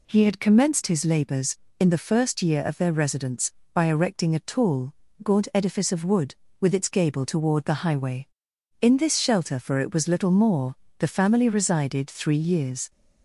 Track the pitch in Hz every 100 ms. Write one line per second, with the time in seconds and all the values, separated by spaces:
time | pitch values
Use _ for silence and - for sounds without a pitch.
0 | _ 214 208 196 208 214 294 294 - 165
1 | 165 160 143 135 135 - - _ 185 170
2 | - 220 254 - 175 147 - - 175 156
3 | 147 143 131 123 - - - 180 165 156
4 | 185 - 165 160 - - 220 131 131 -
5 | - _ 214 202 202 202 190 - 185 175
6 | 175 202 135 - - _ 190 185 - 202
7 | 165 139 131 165 156 151 147 151 175 143
8 | 131 127 - _ _ _ _ _ 233 262
9 | 311 - - 208 156 131 - 135 135 165
10 | 160 170 190 185 226 160 127 - - _
11 | 165 - 196 240 247 208 196 165 139 143
12 | 139 - - 151 165 180 131 127 - _
13 | _ _